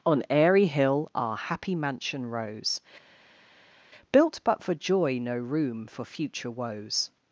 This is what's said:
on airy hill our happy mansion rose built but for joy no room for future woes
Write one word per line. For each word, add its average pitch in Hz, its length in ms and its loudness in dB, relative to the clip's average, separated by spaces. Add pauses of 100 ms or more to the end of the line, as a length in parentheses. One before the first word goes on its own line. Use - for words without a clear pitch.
on 147 260 2
airy 180 380 6
hill 143 480 2
our 113 220 -2
happy - 380 -6
mansion 139 520 -6
rose 110 540 -6 (1300)
built 311 320 6
but - 220 0
for 180 120 -2
joy 160 460 0
no 123 160 -2
room 123 500 -2
for 113 200 -10
future - 440 -8
woes 113 600 -6 (220)